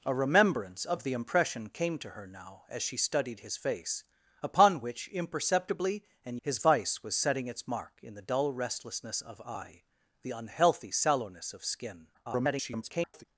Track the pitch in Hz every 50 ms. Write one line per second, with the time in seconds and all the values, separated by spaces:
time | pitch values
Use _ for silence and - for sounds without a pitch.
0 | _ 139 131 131 135 135 156 196 214 202 147 120 98 92 95 - - 147 175 165
1 | - 139 127 120 117 - - 175 160 - - 120 110 107 - - 170 170 165 147
2 | - 101 87 107 101 92 95 92 92 95 98 101 - - - 120 - - 131 117
3 | - - - 147 131 123 113 101 - 107 - - - 139 120 87 - - - -
4 | - _ _ _ _ _ _ _ - 139 - 175 202 202 185 135 107 120 120 -
5 | - - 202 180 175 170 - 151 - - 185 185 180 - 190 160 180 190 202 208
6 | _ _ _ _ _ 127 120 120 _ 147 131 - - 160 151 123 95 - - -
7 | - 107 - - - 151 135 135 123 123 113 - - - 123 110 82 - _ _
8 | - 120 104 101 98 - 127 131 147 143 131 123 123 120 - - - 117 - -
9 | - 113 107 - - 120 107 - - 120 113 101 90 87 - - _ _ _ _
10 | _ _ _ _ _ 127 120 113 117 107 - - 170 175 - - - 98 - -
11 | - 156 147 135 113 98 92 82 - - - 92 - - - _ 123 110 92 82
12 | 80 _ _ _ _ 120 123 123 127 147 135 139 - - 120 110 - - - 170
13 | 170 - - - - _ _